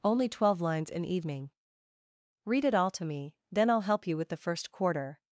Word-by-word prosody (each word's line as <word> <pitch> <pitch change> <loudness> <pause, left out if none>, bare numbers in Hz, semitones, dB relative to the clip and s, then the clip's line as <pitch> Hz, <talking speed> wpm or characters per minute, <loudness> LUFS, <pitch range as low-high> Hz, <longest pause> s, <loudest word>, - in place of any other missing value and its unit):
"Only 235 +5 +4
twelve 205 -4 +3
lines 160 -2 -1
an 170 0 -4
evening. 150 -6 -4 0.9
Read 250 +6 +1
it 275 - +4
all 185 +1 +5
to 185 -2 -6
me, 145 -1 -7
then 215 +2 +4
I'll 230 -1 +5
help 210 -1 0
you 165 -2 0
with 165 0 -4
the 170 - -5
first 170 +1 -4
quarter." 150 -6 -2
175 Hz, 200 wpm, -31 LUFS, 160-210 Hz, 0.9 s, all